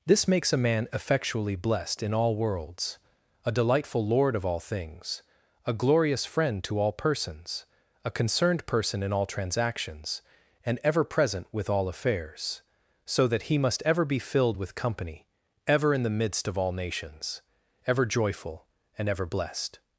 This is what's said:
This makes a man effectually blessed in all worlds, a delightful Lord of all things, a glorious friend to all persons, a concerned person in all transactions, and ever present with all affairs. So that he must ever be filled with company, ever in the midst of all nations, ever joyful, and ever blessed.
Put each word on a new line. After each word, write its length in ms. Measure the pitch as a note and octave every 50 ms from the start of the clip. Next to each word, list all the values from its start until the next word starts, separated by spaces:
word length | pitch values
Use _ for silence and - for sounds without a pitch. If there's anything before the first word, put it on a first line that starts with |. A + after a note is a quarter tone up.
| _
This 220 | D#3 G3+ G#3+ -
makes 240 | - F#3 F3+ - -
a 60 | -
man 300 | C3+ A#2+ A#2 A2+ A2 A#2 - -
effectually 600 | B2 - - C#3+ C3 - - - A2+ G#2 G#2 G2
blessed 460 | F#2 F#2 A2+ A2+ F#2 E2+ - - -
in 120 | A2+ G#2 A2
all 220 | A2 A#2 A#2 A2
worlds, 640 | G#2 A2+ A2 G2 F2 D#2 D2 F2+ - - - - - _ _ _ _ _ _ _ _ _
a 60 | A#2+
delightful 540 | A2+ B2 A#2 A#2 B2+ D3+ D3 - - B2 A2
Lord 300 | G#2 A2+ C3 C#3 C#3 A#2
of 100 | G#2 F2+
all 140 | F#2 E2+ E2+
things, 640 | - - A2 G2 E2+ D#2 - - - - - - _ _ _ _ _ _ _ _ _
a 80 | - A#2
glorious 520 | G#2 B2 C3 D3+ E3 D#3+ D3+ C#3 A#2 -
friend 380 | - - D#3+ D#3+ C#3+ G#2+ F#2+ -
to 160 | - G#2+ G#2
all 120 | G#2 G#2+
persons, 760 | - - - D#3 C#3+ - - - D#2 D#2 E2+ - - - - _ _ _ _ _ _ _ _
a 80 | A#2+
concerned 540 | - - A#2+ A2 - - F3 F3 F3 D#3+ -
person 380 | - - A2+ G#2 - - G2+ G2
in 100 | G2 G2+
all 140 | G2 G2
transactions, 960 | - - - F#2+ F2+ - A#2 A#2 A#2+ A2+ - - - D#2 D2+ D#2 - - - _ _ _ _ _ _ _ _ _
and 140 | A#2+ B2 - -
ever 200 | D3 D3+ E3+ C#3+
present 440 | - - - D3 A2+ G2 F#2 E2 _
with 180 | - A2 F#2+ -
all 180 | G2+ G2 F#2+
affairs. 760 | F#2 F2+ - - B2+ A2 F2+ D#2+ D2+ - - - - - - _ _ _ _ _ _ _ _ _
So 220 | - - - C3
that 160 | A#2+ A2+ A2 -
he 140 | - D#3
must 260 | C#3+ C#3 B2 - - -
ever 220 | D#3 E3 F3 E3
be 140 | C#3 C#3 B2
filled 380 | - - - C#3 B2+ A#2 G#2+
with 200 | F#2 G2 - -
company, 520 | - - A#2+ A2 - F2+ E2 D#2+ - _ _ _ _ _ _ _ _ _
ever 280 | - D3 D3 D3 D3 C#3+
in 100 | C3+ A#2+
the 60 | A2
midst 380 | G#2+ G#2+ A2+ G#2+ - - -
of 100 | G#2+ F2+
all 140 | G2 F#2 F#2
nations, 720 | F2+ F#2 F2+ F2 - - - D2 D2+ D2+ - - - - _ _ _ _ _ _ _ _ _
ever 180 | - B2+ B2+ B2+
joyful, 600 | G#2+ - A#2+ A2 G2+ F2 - - E2+ D#2 D#2 _ _ _ _ _ _ _
and 120 | - G#2 G2+
ever 160 | G2+ F#2 F#2+
blessed. 540 | F2 G2 F#2+ E2+ D#2 - - - - - - _ _ _